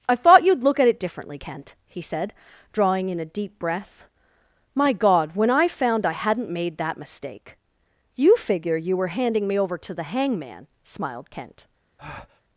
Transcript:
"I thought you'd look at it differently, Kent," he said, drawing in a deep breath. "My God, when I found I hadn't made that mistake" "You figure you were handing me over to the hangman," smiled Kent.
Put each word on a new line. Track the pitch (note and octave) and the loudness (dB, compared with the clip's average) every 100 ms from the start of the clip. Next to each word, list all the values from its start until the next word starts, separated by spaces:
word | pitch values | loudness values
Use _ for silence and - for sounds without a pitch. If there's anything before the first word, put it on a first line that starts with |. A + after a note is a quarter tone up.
| - | 0
"I | |
thought | B3 E4+ F#4 | 2 8 8
you'd | F4+ D#4+ | 8 4
look | C4 C#4+ | 2 4
at | B3 | 2
it | - | 2
differently, | F3+ - - C#3+ | -6 -8 -12 -12
Kent," | - D3 - _ _ | -10 -12 -16 _ _
he | F3+ | -12
said, | - D#3+ G3 _ - - _ | -6 -6 -6 _ -20 -20 _
drawing | G#3+ G3 F#3+ F#3+ | 0 2 2 -2
in | F3 | -4
a | |
deep | D#3+ G3+ G3+ _ | -6 -6 -8 _
breath. | E3+ F3 G3 - - _ _ _ _ _ _ | -4 -4 -8 -20 -20 _ _ _ _ _ _
"My | - C#4+ | 0 0
God, | G#3 G#3 F3 D#3 | 2 4 4 2
when | F3+ A3 | 0 2
I | C4+ E4+ | 2 0
found | - B3 A3+ | 0 -2 0
I | F#3 | -2
hadn't | D#3+ G#3+ A3 A#3+ | -2 -2 -2 -4
made | E3+ F3 D#3 | -4 -6 -4
that | D#3+ - | -6 -6
mistake" | C#3+ - C3+ G#2 - - _ _ _ _ _ | -8 -8 -8 -14 -20 -20 _ _ _ _ _
"You | - D4+ A#4+ | 2 4 4
figure | - F#3 E3+ D#3+ | 2 -2 0 -2
you | E3 F#3 | 0 -2
were | F#3 | -2
handing | F3+ B3 A3 G3+ | -2 0 0 0
me | G3 | 0
over | F#3+ E3+ | -2 -4
to | - | -8
the | E3 | -10
hangman," | D3 A#3 C#4 G3+ C3 F2+ C3 _ | -6 -4 -2 -4 -6 -16 -20 _
smiled | - - D3+ A#2+ C3+ | -16 -8 -8 -8 -14
Kent. | - A#2+ - - _ _ _ - - - _ _ | -14 -14 -20 -20 _ _ _ -18 -16 -18 _ _